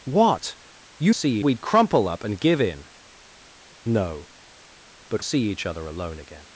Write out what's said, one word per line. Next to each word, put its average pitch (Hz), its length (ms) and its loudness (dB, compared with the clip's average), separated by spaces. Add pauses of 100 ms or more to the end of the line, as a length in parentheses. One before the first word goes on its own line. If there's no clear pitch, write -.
"What? 170 520 2 (420)
You 180 160 4
see 131 320 2
we'd 120 180 2
crumple 170 480 2
up 85 160 -6
and 104 160 -4
give 165 180 4
in?" 87 300 -2 (960)
"No. 90 440 -2 (800)
But 107 120 -4
see 123 300 -2
each 95 160 -6
other 80 220 -8
alone 82 320 -8
again. 78 260 -20 (100)